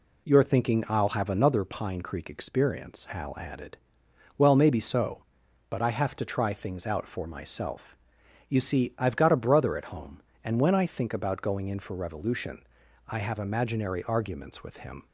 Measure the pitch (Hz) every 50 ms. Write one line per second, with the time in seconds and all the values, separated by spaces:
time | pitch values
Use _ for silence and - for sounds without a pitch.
0 | _ _ _ _ _ 151 139 139 131 - 139 127 117 - 113 113 110 - 110 107
1 | 104 101 - 110 98 101 95 95 127 147 127 107 95 - - - 110 98 92 90
2 | 87 - - 87 80 - 73 - - - - 131 139 135 87 - - - - -
3 | - - - 90 76 71 67 - 85 78 71 - - - - _ _ _ _ _
4 | _ _ _ _ _ _ _ - 143 143 139 135 151 156 127 110 - - - 123
5 | 104 - - - _ _ _ _ _ _ _ _ _ _ - 101 117 120 107 117
6 | 147 131 - - 113 - - - 117 104 101 - - 101 92 92 - 110 104 95
7 | - - - 95 82 80 82 69 69 - - - 104 73 - - - - - _
8 | _ _ _ _ _ _ _ _ _ _ 139 131 123 - - 135 123 - - -
9 | 127 127 120 - 160 160 160 131 107 120 139 156 143 101 76 71 - - - 73
10 | 71 69 78 - _ _ _ _ - 117 113 117 135 170 196 190 185 165 - -
11 | 123 107 - 104 104 98 95 - - 104 98 98 98 98 98 98 - - 98 90
12 | 90 87 80 76 98 113 120 - - - - - _ _ _ _ _ _ _ _
13 | _ - 117 110 101 107 110 107 101 98 107 117 123 110 117 110 107 95 92 87
14 | - - 113 117 107 98 87 71 67 69 - - - - - - - - 65 67
15 | - _